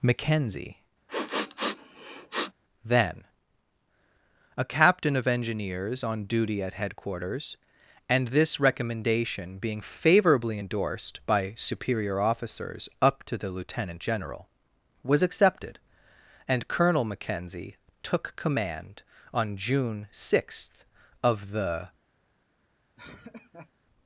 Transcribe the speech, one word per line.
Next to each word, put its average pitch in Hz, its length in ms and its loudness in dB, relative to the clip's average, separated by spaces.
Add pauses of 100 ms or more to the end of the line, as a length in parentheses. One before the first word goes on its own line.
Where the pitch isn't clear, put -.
Mackenzie, 123 760 0 (2000)
then 110 380 2 (1300)
a 131 80 -2
captain 156 500 4
of 127 120 0
engineers 110 760 -2
on 110 220 -4
duty 107 380 0
at 95 120 -6
headquarters, 98 840 -6 (500)
and 127 200 2
this 151 300 2
recommendation 113 1000 0
being 107 240 -4
favorably 151 760 4
endorsed 95 680 -2
by 101 300 2
superior 104 640 0
officers 107 680 -2 (140)
up 135 220 4
to - 120 -4
the 98 140 -6
Lieutenant 90 500 -8
General, 87 480 -6 (560)
was 143 200 4
accepted, - 560 2 (680)
and 127 220 0
Colonel 170 340 4
Mackenzie 92 760 -6 (260)
took - 340 -2
command 98 640 -2 (320)
on 107 240 0
June 110 540 -2
sixth. - 720 0 (400)
Of 101 300 0
the 90 360 -2 (2250)